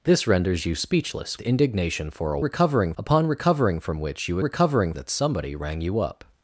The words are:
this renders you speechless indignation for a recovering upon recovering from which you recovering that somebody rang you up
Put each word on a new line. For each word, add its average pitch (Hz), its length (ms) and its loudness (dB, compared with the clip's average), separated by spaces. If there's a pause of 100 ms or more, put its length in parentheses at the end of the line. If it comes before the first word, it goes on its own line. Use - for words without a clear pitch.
this 175 240 4
renders 90 380 2
you 82 100 0
speechless - 640 -4
indignation 104 720 0
for 76 220 -4
a 71 80 -2
recovering 135 560 0
upon 156 300 2
recovering 143 520 2
from 80 200 -4
which 73 280 -6
you 87 140 -2
recovering 139 540 2
that 69 140 -10
somebody 85 460 -2
rang 76 260 -6
you 92 200 -2
up - 240 -6 (180)